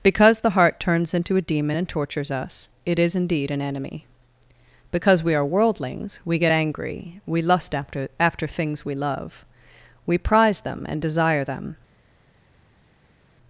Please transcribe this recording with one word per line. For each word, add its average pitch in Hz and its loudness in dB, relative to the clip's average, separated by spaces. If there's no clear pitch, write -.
Because 214 6
the 226 2
heart 175 4
turns 170 0
into 185 0
a 190 0
demon 151 -2
and 175 -4
tortures 143 -4
us, - -6
it 170 0
is 175 2
indeed 165 0
an 143 -2
enemy. 139 -8
Because 175 4
we 165 2
are 147 2
worldlings, 185 -2
we 170 -2
get 165 4
angry, 156 -2
we 165 0
lust 170 0
after 139 -6
after 170 0
things 151 -4
we 143 -4
love. 143 -6
We 175 2
prize 214 4
them - -8
and 160 -4
desire 160 0
them. 139 -8